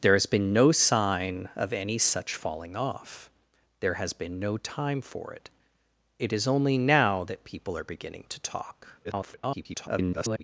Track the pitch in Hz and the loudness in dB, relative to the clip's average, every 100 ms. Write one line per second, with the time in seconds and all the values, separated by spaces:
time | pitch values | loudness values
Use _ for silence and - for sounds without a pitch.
0 | 101 98 - 104 98 107 139 165 - 117 | 8 6 4 2 4 6 6 6 4 4
1 | 101 92 92 92 98 - 98 104 98 113 | 2 0 -2 -6 -8 -6 -4 -2 -2 0
2 | - 90 - - 85 78 85 98 131 - | 0 0 -4 -6 -6 -6 -8 -4 -4 -4
3 | - - - _ _ _ _ _ 95 87 | -12 -18 -20 _ _ _ _ _ -2 0
4 | 92 - 85 90 101 110 - - 143 139 | -4 -4 -8 -4 -4 -4 -6 -4 -2 -4
5 | - - - - - _ _ _ _ _ | -6 -12 -12 -14 -18 _ _ _ _ _
6 | _ _ 120 107 127 139 139 135 127 147 | _ _ -2 0 2 2 4 4 6 6
7 | 113 95 87 95 - 92 - 82 - 82 | 6 4 -2 -8 -10 -10 -6 -6 -6 -10
8 | 80 85 - - - - - - - - | -10 -12 -14 -12 -8 -8 -10 -16 -20 -14
9 | - 101 95 - 127 139 - - - - | -6 -6 -6 -8 -6 -6 -8 -12 -4 0
10 | 92 90 - 110 | 0 0 -2 -2